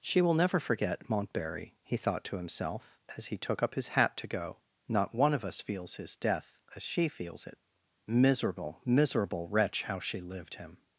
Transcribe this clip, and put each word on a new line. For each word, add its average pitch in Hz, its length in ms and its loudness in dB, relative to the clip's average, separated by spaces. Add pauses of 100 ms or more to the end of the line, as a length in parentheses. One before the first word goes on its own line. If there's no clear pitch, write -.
'She - 200 2
will 175 120 6
never 170 260 4
forget - 500 0
Montbarry,' 87 720 -2
he - 120 -2
thought 98 300 -2
to - 120 -6
himself 90 640 -4 (160)
as 110 120 -6
he 104 100 -4
took - 240 -2
up - 140 -2
his 131 140 -4
hat - 280 2
to - 100 -8
go. 87 320 -6 (300)
'Not 104 260 2
one 143 200 4
of 117 100 -4
us 90 160 -2
feels 92 360 -6
his 90 200 -8
death - 460 -4 (120)
as - 80 -12
she 170 260 0
feels 85 380 -6
it. - 120 -14 (480)
Miserable, 113 760 4
miserable 120 640 2
wretch 101 360 0
how 95 160 -4
she - 200 -6
lived 90 340 -10
him!' 82 240 -14 (200)